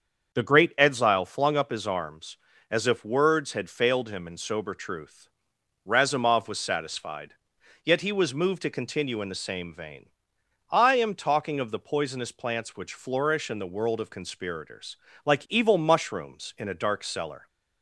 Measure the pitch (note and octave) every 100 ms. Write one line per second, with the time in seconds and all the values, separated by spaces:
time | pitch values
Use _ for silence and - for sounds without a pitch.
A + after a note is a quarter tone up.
0 | _ _ _ - A2+ C#3+ E3+ - D3 B2
1 | A#2 F#2+ F#2 - C#3+ D3 C#3 A2+ G2+ F#2
2 | D#2 D#2 - - _ _ _ A2 A#2+ A#2
3 | G#2+ B2+ D3+ D#3 C#3 G#2+ F2+ - A#2+ B2+
4 | A2+ G2 E2+ E2+ - G#2+ G2 F#2 - E2+
5 | D2 - - _ _ _ _ _ F#2 A#2
6 | C#3 C#3 A#2+ A#2 G#2+ G2 - F2 D#2+ -
7 | F2+ D2 D2 _ _ _ _ _ D3 E3
8 | G3 G3+ E3 C3+ F#3 F#3 D3 C#3+ A#2+ D3+
9 | C#3+ A2 G2 F#2 - F#2 F2 D#2+ D#2 C#2+
10 | - _ _ _ _ _ _ F3+ B3 C4
11 | A3+ F#3+ D3+ D3+ D#3+ C#3+ A#2+ G#2 - D3
12 | C#3+ B2+ A#2+ - B2 A#2 A2+ - F2+ -
13 | - B2+ D3 D#3 - G#2+ F#2 F#2+ A#2 A2
14 | A2 G2+ F2+ - F#2 E2 D2+ A1 - -
15 | _ - D3 D3 - G#3+ A3+ F#3+ D#3 D#3+
16 | - G2 C#2+ C2 - - G#2 F2+ G#2+ G2+
17 | - F#2+ E2 C2+ - _ _ _